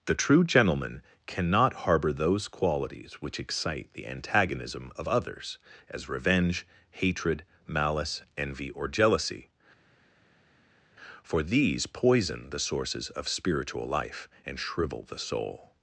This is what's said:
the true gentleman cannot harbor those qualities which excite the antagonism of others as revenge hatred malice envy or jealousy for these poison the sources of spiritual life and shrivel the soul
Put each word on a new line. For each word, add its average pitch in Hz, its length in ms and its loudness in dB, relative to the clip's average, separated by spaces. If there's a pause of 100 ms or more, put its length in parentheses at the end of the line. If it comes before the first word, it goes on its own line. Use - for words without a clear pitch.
the 82 100 2
true 151 280 6
gentleman 71 600 2 (240)
cannot 98 460 2
harbor 78 380 2
those 80 360 2
qualities - 720 -2
which - 180 -6
excite - 540 -6
the 50 140 -12
antagonism 65 880 0
of - 140 -4
others - 520 -2 (300)
as - 180 -10
revenge 87 580 2 (280)
hatred 85 500 0 (240)
malice 76 560 -2 (140)
envy 71 340 -6
or 71 160 -6
jealousy 107 640 2 (1700)
for 80 220 0
these 92 420 2
poison 78 640 2
the 71 80 -6
sources 67 520 -4
of - 180 -8
spiritual 64 600 -2
life 65 420 -4 (160)
and 67 140 -8
shrivel 64 440 -4
the - 160 -12
soul 52 640 -6